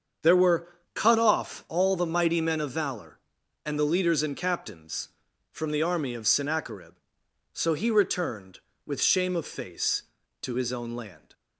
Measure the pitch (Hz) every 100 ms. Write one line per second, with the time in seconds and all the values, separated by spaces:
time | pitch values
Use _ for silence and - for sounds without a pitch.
0 | _ _ 160 180 180 165 - _ _ -
1 | 214 226 226 151 - - - 165 190 180
2 | 170 170 170 165 160 160 147 139 147 117
3 | 82 - _ _ _ _ 156 147 147 180
4 | 170 156 147 139 180 175 - 82 80 -
5 | - _ _ _ _ - 156 151 165 175
6 | 135 120 110 - 139 156 - 101 82 _
7 | _ _ _ _ _ - 170 147 226 214
8 | 190 - 156 107 92 - _ _ - 139
9 | - 185 185 175 - - 101 82 - -
10 | _ _ _ _ - 123 117 123 120 120
11 | 107 80 _ _ _